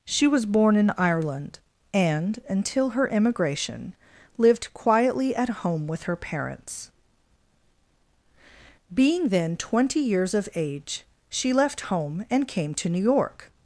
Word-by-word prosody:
She 290 Hz, -, +3 dB
was 290 Hz, -5 st, +2 dB
born 215 Hz, +1 st, +5 dB
in 210 Hz, 0 st, +4 dB
Ireland, 160 Hz, -6 st, -1 dB, 0.3 s
and, 185 Hz, +3 st, +1 dB
until 230 Hz, +7 st, 0 dB
her 255 Hz, +1 st, 0 dB
emigration, 205 Hz, -4 st, -1 dB, 0.4 s
lived 230 Hz, 0 st, +4 dB
quietly 245 Hz, +2 st, +2 dB
at 245 Hz, +1 st, -1 dB
home 175 Hz, -9 st, -3 dB
with 160 Hz, +1 st, -6 dB
her 175 Hz, -, -3 dB
parents. 170 Hz, -, -8 dB, 2.0 s
Being 295 Hz, +4 st, +3 dB
then 170 Hz, -4 st, 0 dB
twenty 250 Hz, -, 0 dB
years 190 Hz, -9 st, 0 dB
of 205 Hz, -1 st, -1 dB
age, 145 Hz, -3 st, -5 dB, 0.2 s
she 255 Hz, -1 st, -1 dB
left 280 Hz, +2 st, +2 dB
home 170 Hz, +1 st, -4 dB
and 260 Hz, +3 st, +1 dB
came 160 Hz, -, -4 dB
to 185 Hz, -, -2 dB
New 175 Hz, +2 st, -1 dB
York. 260 Hz, +6 st, 0 dB
210 Hz, 130 wpm, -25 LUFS, 170-250 Hz, 2.0 s, born